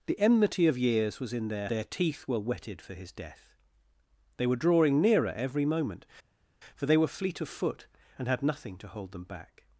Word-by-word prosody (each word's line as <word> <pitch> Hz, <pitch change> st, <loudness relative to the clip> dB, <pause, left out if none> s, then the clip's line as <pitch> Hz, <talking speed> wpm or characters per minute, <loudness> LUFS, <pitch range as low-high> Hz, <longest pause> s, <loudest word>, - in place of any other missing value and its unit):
The -, -, -2 dB
enmity 210 Hz, -5 st, +5 dB
of 155 Hz, -, +2 dB
years 115 Hz, -4 st, 0 dB
was 125 Hz, -3 st, -6 dB
in 115 Hz, -3 st, -4 dB
their 100 Hz, -2 st, -5 dB
their 110 Hz, -2 st, -3 dB
teeth 160 Hz, 0 st, -3 dB
were 125 Hz, -4 st, -1 dB
whetted 110 Hz, -2 st, -6 dB
for 95 Hz, -, -14 dB
his 95 Hz, 0 st, -13 dB
death. -, -, -16 dB, 0.8 s
They 125 Hz, -, -1 dB
were 125 Hz, 0 st, +1 dB
drawing 160 Hz, -1 st, +4 dB
nearer 220 Hz, +3 st, +4 dB
every 135 Hz, +5 st, -2 dB
moment, 150 Hz, -, -3 dB, 0.7 s
for 140 Hz, -, -5 dB
they 155 Hz, 0 st, +6 dB
were 160 Hz, 0 st, +4 dB
fleet 190 Hz, -2 st, -5 dB
of -, -, -5 dB
foot -, -, -5 dB, 0.3 s
and 130 Hz, -1 st, -6 dB
had 130 Hz, +1 st, 0 dB
nothing 140 Hz, -10 st, -3 dB
to -, -, -14 dB
hold 100 Hz, -4 st, -11 dB
them 90 Hz, -2 st, -12 dB
back. -, -, -15 dB
130 Hz, 200 wpm, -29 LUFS, 110-160 Hz, 0.8 s, they